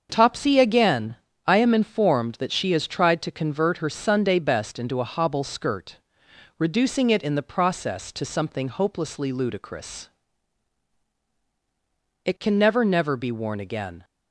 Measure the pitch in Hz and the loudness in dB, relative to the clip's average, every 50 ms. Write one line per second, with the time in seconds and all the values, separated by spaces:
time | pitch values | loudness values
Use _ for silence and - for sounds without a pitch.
0 | _ _ - - 226 240 - - - 294 277 262 262 214 208 240 226 190 147 117 | _ _ 4 4 4 4 4 0 0 4 4 4 4 4 4 4 4 4 2 2
1 | 107 110 117 _ _ _ _ _ _ - 180 208 240 240 226 220 208 - - - | -2 -6 -10 _ _ _ _ _ _ 2 4 4 6 6 4 4 2 0 0 2
2 | 214 180 147 123 117 117 113 _ 135 - - - - 185 175 156 - - - - | 4 4 4 2 0 -2 -4 _ -6 -4 -4 -4 0 0 0 0 0 -4 -2 2
3 | 180 170 170 165 - 170 - - 165 151 143 147 160 165 175 - 156 151 - - | 2 2 2 0 -2 -10 -6 -4 -4 -4 0 0 0 0 0 -2 -4 -6 -6 -4
4 | - 226 208 208 208 196 185 180 151 147 131 107 107 - - - 120 123 135 127 | 0 0 2 2 2 2 0 2 2 0 0 0 -2 -6 -8 -8 -6 -4 -2 -4
5 | 120 117 - - 165 160 143 143 139 - - - - 143 107 95 - - - _ | -4 -4 -2 -2 -2 0 0 -2 -4 -6 -8 -6 -4 -4 -4 -4 -8 -16 -20 _
6 | _ _ _ _ _ _ - - - _ _ _ 160 165 156 226 262 262 - 277 | _ _ _ _ _ _ -20 -20 -20 _ _ _ -4 -2 0 0 0 0 0 0
7 | 254 240 220 202 - 147 147 143 139 - - - 180 185 175 - - 120 95 92 | 2 2 2 0 0 -2 -2 -2 -4 -4 -2 0 0 0 0 -4 -6 -8 -8 -8
8 | - - - - 143 - - 165 156 151 - 139 131 131 - - 196 208 - - | -12 -14 -10 -10 -10 -4 -4 -4 -4 -4 -4 -6 -6 -6 -2 -2 -2 -2 -2 -6
9 | 160 - - - 143 135 127 127 131 120 104 98 - - 90 78 - - - - | -8 -8 -6 -6 -6 -4 -2 -2 -4 -4 -4 -8 -12 -14 -14 -14 -14 -14 -16 -16
10 | - _ _ _ _ _ _ _ _ _ _ _ _ _ _ _ _ _ _ _ | -18 _ _ _ _ _ _ _ _ _ _ _ _ _ _ _ _ _ _ _
11 | _ _ _ _ _ _ _ _ _ _ _ _ _ _ _ _ _ _ _ _ | _ _ _ _ _ _ _ _ _ _ _ _ _ _ _ _ _ _ _ _
12 | _ _ _ _ _ 185 185 _ - 220 208 202 208 214 214 247 233 202 180 170 | _ _ _ _ _ -4 -4 _ 0 0 2 4 4 4 4 4 2 2 2 2
13 | 160 151 139 120 135 123 117 110 113 110 107 101 101 90 117 107 101 92 85 85 | 2 0 -2 -2 -2 -4 -4 -4 -4 -4 -4 -6 -6 -6 -6 -6 -6 -8 -10 -14
14 | - _ _ _ _ _ | -20 _ _ _ _ _